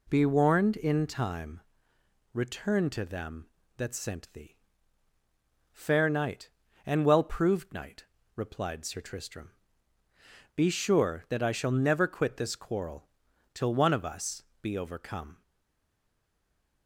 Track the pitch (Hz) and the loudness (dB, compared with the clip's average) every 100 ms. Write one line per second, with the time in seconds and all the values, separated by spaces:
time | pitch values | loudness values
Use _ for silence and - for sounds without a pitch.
0 | - 143 143 143 147 165 208 208 156 151 | 0 2 4 6 6 6 4 2 0 0
1 | 151 - 107 85 78 82 _ _ _ _ | 0 -2 -4 -4 -8 -14 _ _ _ _
2 | _ _ _ 117 123 - - 208 165 117 | _ _ _ -6 -6 -6 -2 0 0 -2
3 | 92 92 80 80 80 _ _ - 120 - | -6 -8 -8 -12 -16 _ _ -8 -8 -6
4 | - 87 - 78 73 _ _ _ _ _ | -8 -8 -12 -20 -20 _ _ _ _ _
5 | _ _ _ _ _ _ _ - - 151 | _ _ _ _ _ _ _ -12 2 4
6 | 156 147 143 - - _ _ _ - 147 | 4 2 -2 -6 -16 _ _ _ -2 2
7 | 147 151 160 - 170 196 - 85 71 - | 6 6 4 0 2 2 -2 -12 -12 -18
8 | _ _ _ - 104 - 92 80 - - | _ _ _ -8 -8 -4 -6 -4 -8 -10
9 | - 95 - 80 78 _ _ _ _ _ | -10 -12 -12 -16 -18 _ _ _ _ _
10 | _ _ - - _ - 175 - - 180 | _ _ -20 -20 _ 0 0 0 4 4
11 | 98 82 - 120 117 113 127 131 135 151 | 4 -2 -6 0 0 0 0 2 4 2
12 | 180 - 135 - 117 - - 107 85 71 | 0 0 -2 -2 -8 -8 -6 -4 -4 -10
13 | _ _ _ _ _ - 123 120 160 135 | _ _ _ _ _ -4 0 4 4 2
14 | 85 76 - - _ _ 110 98 85 87 | -2 -8 -10 -10 _ _ -4 -4 -6 -10
15 | - 95 73 90 _ _ _ _ _ _ | -8 -10 -10 -18 _ _ _ _ _ _
16 | _ _ _ _ _ _ _ _ | _ _ _ _ _ _ _ _